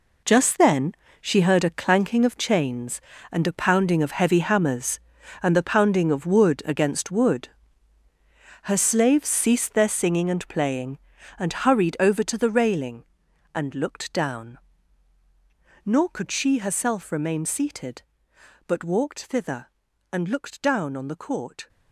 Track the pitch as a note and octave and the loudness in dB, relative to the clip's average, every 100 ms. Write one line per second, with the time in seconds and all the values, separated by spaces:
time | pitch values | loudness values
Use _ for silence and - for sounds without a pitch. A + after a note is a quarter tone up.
0 | _ _ - A3+ - - D#4 C#3+ D3 - | _ _ 4 4 4 4 4 4 -2 -6
1 | _ _ - G#3 F3+ F#3 F3+ - - F#3 | _ _ 0 2 4 4 2 -2 0 2
2 | G3 A#3 A#3+ - - G3 C#3 B2 B2 - | 2 2 0 0 0 0 0 -4 -8 -12
3 | _ - - F3 E3 - - F#3 F#3+ E3 | _ -20 -6 -2 -2 0 2 2 2 2
4 | D3 - F3 F3 E3 G#3 D#3 B2 - - | 0 0 2 2 2 2 2 -2 -6 -10
5 | _ _ - - F#3 F3 - G#3+ G#3 F#3+ | _ _ -20 -4 2 2 2 2 2 2
6 | E3 C#3 F3 G3+ G3 C3+ - D3 D3 C3 | 2 0 2 4 4 2 -4 -2 -2 -2
7 | - F#3 B3 B2+ - _ _ _ _ _ | -4 0 0 0 -6 _ _ _ _ _
8 | _ _ _ _ - - - F#3+ - A3+ | _ _ _ _ -20 -14 -4 0 2 4
9 | A#3 D4 - - - A#3+ - A3 G#3+ - | 4 4 2 -2 2 2 0 0 0 2
10 | F#3 E3+ F3+ F3+ - E3+ C#3+ C3 B2+ C3+ | 0 2 0 -2 -4 -4 -2 -2 -8 -12
11 | _ _ - - E3+ - B3+ B3+ E3+ - | _ _ -20 -6 -6 0 2 2 2 2
12 | F#3+ G#3 G#3+ A3 A#3 A3 A#3 F3+ B2+ A#2 | 2 2 -4 -2 0 2 0 -2 -6 -10
13 | _ _ _ _ _ E3 C#3+ C3+ C#3+ - | _ _ _ _ _ -6 -6 -4 -6 -6
14 | - F#3 D3 A#2+ A2+ B2 _ _ _ _ | -6 -4 -4 -6 -14 -20 _ _ _ _
15 | _ _ _ _ _ _ _ _ G3 B3 | _ _ _ _ _ _ _ _ 0 2
16 | F4 - F#3 - C#4 C4+ G3+ - B3 G#3+ | 2 -4 -6 -2 0 0 -2 -2 -2 -4
17 | - D#3 D#3 D#3+ D#3+ - D4 - B2+ - | -6 -4 -2 -2 -4 -4 -4 -6 -14 -14
18 | _ _ _ _ - _ - F3 E3+ F#3 | _ _ _ _ -20 _ -6 -6 -2 -2
19 | C#4+ - - B3+ E3+ B2 - _ _ _ | -2 -8 -6 -6 -4 -10 -10 _ _ _
20 | _ F#3 F3 C4+ - - C#4 B3+ D3 C3+ | _ -6 -4 -6 -8 -4 -2 -2 -4 -6
21 | C3+ D#3+ - A#3 B2 - - _ _ | -8 -10 -6 -6 -6 -14 -20 _ _